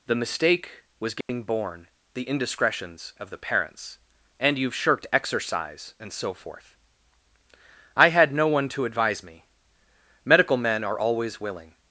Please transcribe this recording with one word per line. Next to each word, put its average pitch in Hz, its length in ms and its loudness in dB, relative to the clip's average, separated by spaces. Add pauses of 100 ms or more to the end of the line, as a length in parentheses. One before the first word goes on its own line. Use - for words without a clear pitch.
The 117 80 2
mistake 160 680 -2 (160)
was 113 140 -6
getting 123 300 -8
born. 98 440 -4 (260)
The 127 100 -8
indiscretions 117 960 -4
of 98 100 -12
the - 80 -12
parents. - 640 -6 (400)
And 139 180 2
you've 131 180 -2
shirked - 380 0
exercise, 92 880 -2
and 107 120 -12
so 101 220 -6
forth." - 420 -16 (1200)
"I 160 140 8
had 160 240 6
no 151 140 4
one 143 220 2
to 135 160 -2
advise 113 360 0
me." 82 240 -20 (800)
"Medical 156 320 6
men 113 260 0
are 101 140 -2
always 117 420 0
willing." 87 360 -8 (160)